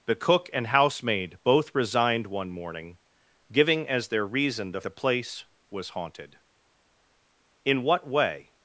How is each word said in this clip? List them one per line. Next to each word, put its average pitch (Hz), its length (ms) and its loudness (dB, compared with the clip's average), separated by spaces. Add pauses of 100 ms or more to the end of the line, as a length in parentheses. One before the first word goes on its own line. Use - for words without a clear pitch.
The 113 100 0
cook 175 360 2
and 120 160 -4
housemaid 117 760 0
both 143 320 4
resigned 117 520 2
one 98 220 -6
morning, 85 480 -12 (540)
giving 151 360 4
as 127 220 -2
their 107 180 0
reason 110 460 -4
the 95 120 -8
the 95 80 -8
place 123 540 -4 (240)
was 95 220 -10
haunted." 78 480 -12 (1300)
"In 135 180 2
what 156 240 0
way?" 107 460 -2 (120)